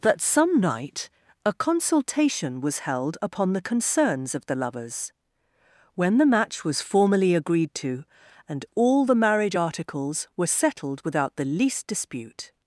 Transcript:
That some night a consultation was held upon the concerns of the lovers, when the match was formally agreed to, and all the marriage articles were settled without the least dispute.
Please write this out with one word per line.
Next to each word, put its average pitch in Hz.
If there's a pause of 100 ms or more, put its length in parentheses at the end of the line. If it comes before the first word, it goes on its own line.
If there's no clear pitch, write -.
That 320
some 330
night 139 (340)
a 208
consultation 294
was 143
held 139
upon 190
the 190
concerns 214
of 135
the 135
lovers, 120 (800)
when 185
the 302
match 226
was 151
formally 196
agreed 165
to, 131 (460)
and 143
all 254
the 254
marriage 214
articles 156
were 180
settled 147
without 147
the 143
least 180
dispute. - (140)